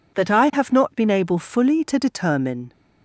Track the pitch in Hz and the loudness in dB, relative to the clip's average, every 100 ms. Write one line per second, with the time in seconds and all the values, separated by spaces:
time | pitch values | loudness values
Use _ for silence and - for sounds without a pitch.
0 | _ - 185 208 285 285 262 254 - - | _ -4 2 4 4 2 2 2 2 0
1 | 220 196 180 175 - 240 254 311 302 277 | 0 0 0 -2 -2 0 0 0 -2 -2
2 | 269 - 175 143 131 123 123 _ _ _ | -2 -2 -2 0 -2 -6 -12 _ _ _